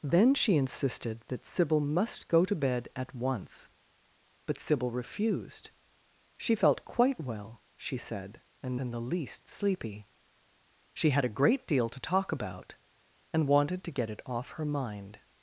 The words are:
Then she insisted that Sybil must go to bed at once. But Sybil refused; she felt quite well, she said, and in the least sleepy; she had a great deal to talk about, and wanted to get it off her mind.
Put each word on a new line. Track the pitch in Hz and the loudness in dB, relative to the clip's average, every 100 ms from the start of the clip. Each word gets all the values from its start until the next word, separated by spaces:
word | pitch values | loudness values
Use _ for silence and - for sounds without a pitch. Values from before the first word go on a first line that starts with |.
Then | 143 170 240 | 4 6 6
she | 277 - | 6 4
insisted | 160 131 - 135 - 117 113 - | 4 4 0 -2 0 -4 -6 -6
that | 123 | -8
Sybil | - - 156 156 | -4 0 2 4
must | 143 156 226 - - | 2 2 0 -4 2
go | 165 | 4
to | 180 | 4
bed | 156 139 123 120 | 2 2 0 -4
at | - 127 | -8 -6
once. | 123 127 120 78 - - _ _ _ _ _ _ _ - | -2 -2 -2 -6 -14 -18 _ _ _ _ _ _ _ -6
But | 147 | -6
Sybil | - 147 127 | 0 0 0
refused; | 120 120 - 220 147 101 - - _ _ _ _ _ _ - | -4 -6 -2 0 0 -4 -14 -18 _ _ _ _ _ _ -8
she | - | 0
felt | 220 156 131 | 4 4 4
quite | - - 262 269 | -2 2 2 2
well, | 131 107 107 120 _ | -4 -6 -8 -16 _
she | _ - 127 | _ -6 -6
said, | - 104 98 110 _ _ | -4 -6 -6 -12 _ _
and | 127 127 | -4 -2
in | 123 | -2
the | 117 | -4
least | 117 175 131 - - | -2 -4 -4 -10 -12
sleepy; | - 202 190 110 104 - _ _ _ _ _ _ _ _ | -2 -2 0 -4 -8 -16 _ _ _ _ _ _ _ _
she | - 156 | 0 2
had | 135 | 4
a | 123 113 | 0 2
great | 147 254 | 2 2
deal | - 135 117 | 0 0 0
to | - | -4
talk | - 185 185 | -2 -2 0
about, | 131 98 92 - - _ _ _ _ _ | -4 -4 -8 -14 -20 _ _ _ _ _
and | 160 139 | 0 4
wanted | 143 147 185 | 4 4 -2
to | - | -4
get | 135 110 | -4 -4
it | 107 - | -6 -6
off | 120 127 | -6 -6
her | - | -6
mind. | 151 147 123 104 101 101 _ _ | -2 -2 -4 -6 -10 -16 _ _